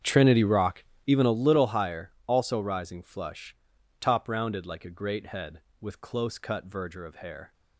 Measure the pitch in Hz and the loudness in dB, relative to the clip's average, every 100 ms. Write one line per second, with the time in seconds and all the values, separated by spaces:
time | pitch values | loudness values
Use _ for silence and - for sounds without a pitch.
0 | - 135 135 117 101 104 90 - _ _ | 4 6 8 8 6 4 2 -2 _ _
1 | - 135 123 113 135 156 120 107 95 82 | 0 4 4 4 4 4 4 0 -2 -6
2 | 90 _ - 127 - 117 101 92 87 87 | -12 _ 0 0 0 -4 -4 -6 -8 -14
3 | - - 80 - - _ _ _ _ _ | -14 -10 -10 -10 -18 _ _ _ _ _
4 | - 117 - 113 113 101 87 82 90 87 | 0 0 0 -4 -4 -6 -8 -12 -14 -8
5 | 101 107 104 98 78 82 _ _ 107 - | -6 -6 -8 -12 -12 -14 _ _ -12 -12
6 | - 120 117 - - 104 92 98 90 90 | -8 -6 -6 -6 -8 -8 -8 -10 -10 -10
7 | 85 - 87 71 - _ _ | -16 -14 -14 -14 -18 _ _